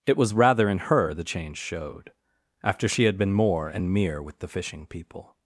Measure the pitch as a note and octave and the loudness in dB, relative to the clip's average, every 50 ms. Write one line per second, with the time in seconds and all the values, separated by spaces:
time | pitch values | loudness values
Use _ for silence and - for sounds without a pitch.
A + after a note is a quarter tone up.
0 | _ - C#3 - B2+ G#2+ G2+ A2 A#2+ B2+ B2+ A2+ G#2+ G2+ G2 F2+ - - D#3 C3+ | _ 2 2 2 2 2 4 4 6 6 6 4 2 2 2 -2 0 2 2 4
1 | F#2 D#2 D2+ D#2+ E2 - - F#2 E2 D#2 D2 - - - - E2 D#2 D2 - - | 4 0 -2 -6 -8 -8 -6 -8 -8 -8 -10 -12 -10 -8 -8 -8 -8 -10 -12 -14
2 | - - _ _ _ _ _ _ _ _ _ _ - G#2+ F#2+ - - G#2+ - - | -20 -20 _ _ _ _ _ _ _ _ _ _ -2 -2 -2 0 -2 -2 2 4
3 | A#2 G#2+ G2 F#2+ G#2 G2 G2 G#2 A2 G#2 F2 D#2+ D#2 D#2 D#2 F2+ F2+ F2+ F#2+ G#2 | 2 2 4 2 0 2 2 2 2 2 2 0 -2 -6 -6 -4 -2 0 0 2
4 | G2 E2+ D2+ D2 D2 D2+ - _ - - - F#2 - - - D#2 D#2 _ - E2+ | 0 0 -2 -6 -10 -12 -12 _ -14 -8 -8 -8 -8 -8 -12 -14 -14 _ -12 -14
5 | E2 _ - - - - _ _ _ | -14 _ -16 -16 -16 -16 _ _ _